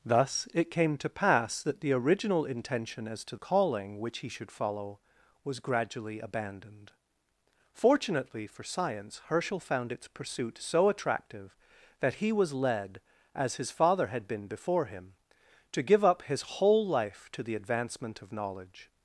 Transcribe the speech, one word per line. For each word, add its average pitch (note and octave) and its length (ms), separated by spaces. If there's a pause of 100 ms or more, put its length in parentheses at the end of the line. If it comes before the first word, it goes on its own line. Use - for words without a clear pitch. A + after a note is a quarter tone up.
Thus A#2+ 480
it - 180
came D#3+ 260
to D#3 120
pass C3+ 520
that - 200
the C#3 100
original D#3+ 540
intention A#2 600
as A2 180
to - 100
calling G#2+ 640
which A2+ 200
he B2 100
should G#2+ 220
follow G#2 480 (460)
was C3+ 140
gradually A2+ 640
abandoned. G#2 720 (840)
Fortunately E3 720
for - 160
science G#2+ 680
Herschel E3 320
found B2 300
its - 160
pursuit - 540
so F3+ 280
attractive A2+ 680 (440)
that C3 140
he G#3+ 160
was G3 220
led, A2 480 (340)
as C3 220
his C3 140
father E3 380
had A2 180
been G#2 200
before D3 400
him, F#2+ 260 (600)
to D3 100
give G3+ 200
up F3+ 200
his C#3 180
whole G#3 460
life A#2 460
to B2+ 100
the A2 120
advancement A2+ 680
of G2 100
knowledge. F#2+ 580 (140)